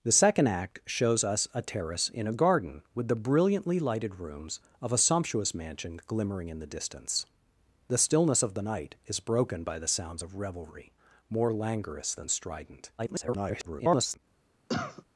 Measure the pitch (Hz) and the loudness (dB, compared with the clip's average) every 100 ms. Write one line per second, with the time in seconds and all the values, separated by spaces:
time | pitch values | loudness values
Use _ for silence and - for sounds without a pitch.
0 | 117 - 202 202 135 90 92 - - - | 4 6 6 6 4 4 -4 -10 -8 0
1 | 117 113 104 104 - 123 - 107 82 85 | 2 4 2 0 -2 -4 -4 -4 -4 -2
2 | - 117 107 110 170 170 87 73 _ 120 | -4 -2 -4 2 4 4 0 -12 _ -6
3 | 120 117 110 147 190 202 175 180 139 110 | 0 0 4 6 6 2 0 0 0 0
4 | 110 92 82 71 78 - _ _ 120 120 | -2 -6 -10 -8 -10 -12 _ _ 0 4
5 | - 165 - 113 98 87 82 78 87 82 | 4 4 2 0 -2 -4 -8 -8 -8 -10
6 | - 110 104 95 85 80 78 80 - 65 | -4 -2 0 -2 -6 -8 -8 -8 -8 -8
7 | 64 - - _ _ _ _ _ - 120 | -4 -4 -6 _ _ _ _ _ -2 2
8 | - 156 165 123 117 98 104 107 73 - | 4 6 6 4 0 -2 -2 -4 -6 -16
9 | - 104 - 117 123 87 82 80 80 - | -8 -6 2 2 2 0 -4 -4 -2 -2
10 | 82 82 85 95 101 87 78 - - _ | -4 -8 -8 -6 -6 -6 -12 -16 -20 _
11 | _ _ _ 110 117 107 110 110 95 73 | _ _ _ 0 2 2 -2 -2 -4 -8
12 | - - - - - 78 76 - - - | -8 -8 -4 -4 -4 -10 -12 -18 -20 -10
13 | 113 101 - 98 101 - - 78 165 175 | -6 -4 -4 -2 -2 -4 -6 -2 2 4
14 | - - _ _ _ _ _ - 605 - | 2 -6 _ _ _ _ _ -6 -6 -12
15 | _ | _